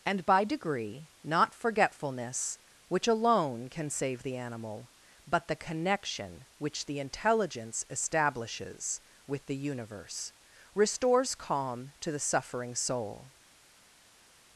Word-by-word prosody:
And 195 -4 +1
by 190 +2 +8
degree, 155 - -4
not 170 +9 +5
forgetfulness, 140 - +1 0.3
which 185 +6 +1
alone 215 - +4
can 155 +2 -5
save 130 -2 -2
the 135 -2 -4
animal, 115 -1 -9 0.4
but 175 -1 +2
the 160 - 0
connection 160 - -2
which 150 0 -3
the 145 -1 -5
intelligence 140 - +1
establishes 135 -4 0 0.3
with 140 0 -5
the 140 - -4
universe, 125 -7 -6 0.4
restores 250 +6 +5
calm 135 -4 -3
to 170 - -3
the 145 - -4
suffering 125 -2 0
soul. 125 +1 -2
145 Hz, 110 wpm, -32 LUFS, 125-180 Hz, 0.4 s, by